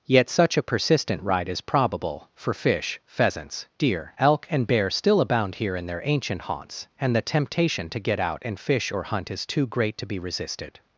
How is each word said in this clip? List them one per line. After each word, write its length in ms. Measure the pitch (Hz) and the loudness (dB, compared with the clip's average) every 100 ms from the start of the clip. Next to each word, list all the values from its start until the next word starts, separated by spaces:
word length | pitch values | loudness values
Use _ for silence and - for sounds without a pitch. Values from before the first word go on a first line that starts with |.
Yet 240 | - 127 123 | 8 6 6
such 280 | - 170 - | 4 4 2
a 60 | |
persistent 580 | - 120 - 160 - 92 | 0 -2 2 2 2 -4
ride 240 | 98 92 90 | 0 0 0
is 140 | 90 | -6
probable, 680 | - 147 120 95 87 71 - | 0 2 2 0 -6 -6 -14
for 180 | _ - | _ -6
fish, 460 | 104 - 87 - - | -2 0 0 -4 -10
pheasants, 640 | _ - 110 80 71 - - _ | _ 2 2 0 -12 -14 -16 _
deer, 360 | 143 87 73 - | 0 0 -4 2
elk, 280 | 135 151 - | 4 4 0
and 160 | 151 110 | -2 2
bear 240 | 117 95 | 2 2
still 300 | - 196 208 | 0 2 4
abound 360 | 117 120 98 - | 4 2 0 -2
here 200 | 104 92 | -2 -2
in 100 | 87 | -4
their 160 | 87 | -4
ancient 380 | 143 147 - 90 | 0 0 0 -6
haunts, 460 | - 76 - - - _ | -4 -8 -8 -16 -16 _
and 140 | 131 | 0
the 80 | 113 | 0
temptation 680 | - 151 135 - 170 - 85 | 2 -2 0 0 0 0 -6
to 100 | 117 | -4
get 180 | 104 101 | -2 0
out 240 | 87 80 | 0 -2
and 160 | 120 98 | -6 -6
fish 320 | - 131 - | 0 0 0
or 140 | 98 | -4
hunt 260 | 85 104 - | -2 -4 -4
is 160 | 95 - | -8 -4
too 200 | - 127 | -2 -2
great 320 | 123 107 - | 0 -2 -2
to 100 | 104 | -6
be 120 | 98 | -6
resisted. 600 | 90 - 82 - 76 - _ | -4 -6 -8 -8 -12 -16 _